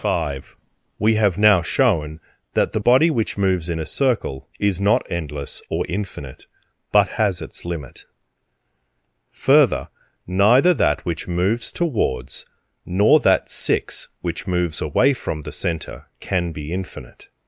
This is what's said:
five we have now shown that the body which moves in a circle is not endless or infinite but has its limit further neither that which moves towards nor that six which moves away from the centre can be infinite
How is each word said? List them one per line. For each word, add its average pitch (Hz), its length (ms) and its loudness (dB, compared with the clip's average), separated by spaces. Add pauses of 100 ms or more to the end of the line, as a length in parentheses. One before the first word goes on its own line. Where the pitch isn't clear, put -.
five 78 540 -2 (400)
we 110 160 2
have 104 240 2
now 104 240 4
shown 80 600 0 (340)
that 104 180 0
the 110 60 0
body 131 340 4
which 117 260 -2
moves 92 320 0
in 82 120 -2
a 78 60 -4
circle 80 600 -2 (120)
is 95 200 0
not 104 300 2
endless 73 580 -4
or 85 200 -2
infinite 82 580 -6 (460)
but 98 160 4 (100)
has 101 220 0
its - 240 -10
limit 80 400 -6 (1300)
further 113 580 2 (380)
neither 117 480 4
that 82 320 0
which 85 200 -4
moves 92 460 0
towards 78 720 -2 (400)
nor 104 360 4
that 98 280 2
six - 600 -4 (120)
which - 260 -4
moves 87 360 -2
away 98 320 2
from 78 300 -6
the 71 80 -8
centre 80 680 -6
can 87 320 -2
be 76 220 -6
infinite 76 540 -8 (200)